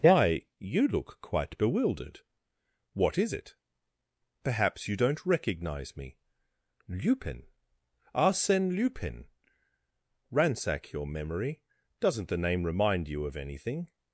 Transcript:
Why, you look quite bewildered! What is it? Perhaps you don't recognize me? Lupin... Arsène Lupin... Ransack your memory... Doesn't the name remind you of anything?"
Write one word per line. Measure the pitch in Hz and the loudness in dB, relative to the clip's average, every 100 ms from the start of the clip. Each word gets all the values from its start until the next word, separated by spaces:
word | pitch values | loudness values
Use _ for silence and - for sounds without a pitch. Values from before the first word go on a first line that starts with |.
Why, | 165 185 95 82 _ _ | 8 8 6 2 _ _
you | 95 147 269 | -4 0 2
look | 85 - - | 0 -4 -16
quite | - 82 73 - | -4 -2 -2 0
bewildered! | 110 190 254 80 71 - _ _ _ _ _ _ _ | 0 2 0 -2 -8 -14 _ _ _ _ _ _ _
What | 98 90 - | 0 2 2
is | 220 | -2
it? | - - _ _ _ _ _ _ _ _ _ | -4 -10 _ _ _ _ _ _ _ _ _
Perhaps | 135 113 101 - - | -6 0 0 0 -6
you | 101 | 0
don't | 123 156 180 | 0 0 0
recognize | 170 - 82 85 73 65 - | 0 0 -2 -4 -6 -8 -12
me? | 67 - _ _ _ _ _ _ - | -14 -16 _ _ _ _ _ _ -10
Lupin... | 90 160 262 - 58 - _ _ _ _ _ _ | -4 0 0 -2 -10 -14 _ _ _ _ _ _
Arsène | 123 170 180 - 190 185 | 2 2 2 0 2 2
Lupin... | 180 254 - 85 58 - _ _ _ _ _ _ _ _ _ _ | 0 -2 -2 -8 -8 -16 _ _ _ _ _ _ _ _ _ _
Ransack | 135 165 113 - 73 - | 0 2 0 -2 -4 -6
your | 73 73 | -8 -6
memory... | 76 78 85 123 160 _ _ _ _ | -6 -4 -4 -4 -8 _ _ _ _
Doesn't | 202 120 87 | 0 0 -4
the | 87 | 0
name | 87 90 | 0 2
remind | 85 87 104 95 76 | 0 2 2 2 -2
you | 73 73 | -4 -4
of | 69 | -6
anything?" | 69 71 - 147 170 _ _ | -8 -8 -6 -6 -10 _ _